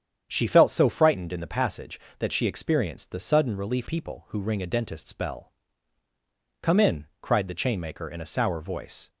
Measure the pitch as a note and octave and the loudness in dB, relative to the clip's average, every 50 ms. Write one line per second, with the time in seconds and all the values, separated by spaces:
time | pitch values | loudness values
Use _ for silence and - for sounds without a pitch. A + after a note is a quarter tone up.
0 | _ _ _ _ _ _ - - A#2 G2+ - E3+ D3+ - - - D3+ A#2+ - - | _ _ _ _ _ _ -2 -2 -2 6 8 8 8 8 6 4 4 4 4 4
1 | D#3 D#3+ C3+ F#2+ F2+ E2 F2 E2+ E2+ - - B2 C3 G2+ - - C2+ C#2+ - - | 4 4 4 2 -4 -4 -4 -6 -6 -6 -2 -2 -2 -2 -2 -6 -10 -12 -14 -16
2 | - - - _ A2+ G2 - - A#2 G2+ F#2 - - - D#3+ C#3+ G#2+ E2 C2+ - | -18 -20 -8 _ -4 -2 -2 0 -2 -2 -2 -4 -2 0 0 0 0 -2 -4 -8
3 | - _ - F#2 - - D3+ D#3 D3+ B2+ G#2 G2 G2 G#2+ B2 B2+ - - E3 E3+ | -10 _ -6 -4 0 2 2 2 2 2 -2 -4 -4 -2 -4 -4 -4 -4 -6 -6
4 | - - B1+ B1+ _ _ - G#2+ F#2+ G#2+ G#2+ G2+ F#2 E2 F2+ A#2 A#2 - E2 D#2+ | -6 -8 -12 -12 _ _ -6 -4 -2 -2 -2 -2 -2 -2 -2 -2 -2 -4 -6 -8
5 | - - - - F#2 D#2 C2 B1 - _ _ _ _ _ _ _ _ _ _ _ | -8 -8 -6 -4 -4 -4 -4 -8 -14 _ _ _ _ _ _ _ _ _ _ _
6 | _ _ _ _ _ _ _ _ _ _ _ _ - - F3+ G3+ - B2+ F2 D2+ | _ _ _ _ _ _ _ _ _ _ _ _ 0 2 4 4 4 4 2 -2
7 | D2 _ _ _ - - B2 G#2+ G2 F2+ F2+ - - C3 A2+ F#2 E2+ D#2+ D#2 - | -8 _ _ _ -2 0 0 0 0 -2 -6 -4 -2 -2 -2 -2 -4 -6 -6 -8
8 | E2+ D2 D#2 E2+ E2 - - C3 A#2+ G2+ F2 D#2+ D#2+ F#2+ F2+ D2 A1 - - - | -8 -8 -6 -6 -4 -2 0 0 0 0 0 -2 -4 -6 -6 -6 -4 -6 -6 -6
9 | - - _ _ | -6 -10 _ _